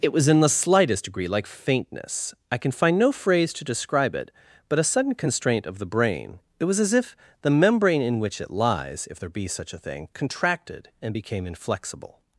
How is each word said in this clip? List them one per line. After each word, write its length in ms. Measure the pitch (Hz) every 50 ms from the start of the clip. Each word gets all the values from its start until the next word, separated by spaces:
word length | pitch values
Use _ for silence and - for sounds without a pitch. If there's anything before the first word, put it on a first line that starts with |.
It 100 | - 151
was 160 | - 165 139
in 120 | 147 156 156
the 100 | 156 147
slightest 560 | - - - 170 185 196 190 127 104 - -
degree 220 | 95 95 98 90
like 180 | 87 98 107 104
faintness. 880 | - - - - - 131 127 - _ - 60 - - - - - - - _ _ _
I 60 | 123
can 140 | 120 - 139
find 260 | 127 - 175 165 170
no 140 | 190 233 277
phrase 420 | 269 - - 196 180 175 170 156 -
to 100 | - 151
describe 520 | 139 120 - - - - 143 139 113 78
it, 160 | 69 62 - _ _ _ _ - _ _ _
but 100 | 151 151
a 40 | 160
sudden 280 | - - 262 269 277 247
constraint 540 | - - 143 - - - 131 117 107 -
of 120 | - 98 101
the 60 | 104
brain; 540 | 87 104 113 120 113 87 69 53 50 - - _ _ _
it 80 | _ 160
was 140 | 180 196 202
as 140 | 220 190 226
if 240 | 254 247 - - _ - - _ _
the 100 | - 147
membrane 500 | 143 147 175 208 233 226 208 185 165 147
in 200 | 127 120 120 113
which 180 | 107 101 - -
it 100 | - -
lies, 600 | 87 95 113 120 104 78 67 69 71 - - -
if 80 | - -
there 100 | 95 87
be 200 | - 107 98 90
such 240 | - - 80 - -
a 60 |
thing, 320 | 82 _ 80 69 73 78 - _
contracted, 760 | - 151 131 - - - 175 175 165 _ - 80 69 - - _ _
and 140 | - 113 101
became 340 | 113 104 - 113 98 90
inflexible. 720 | 90 87 - - - 107 95 - - - 73 - - _ _ _ _ _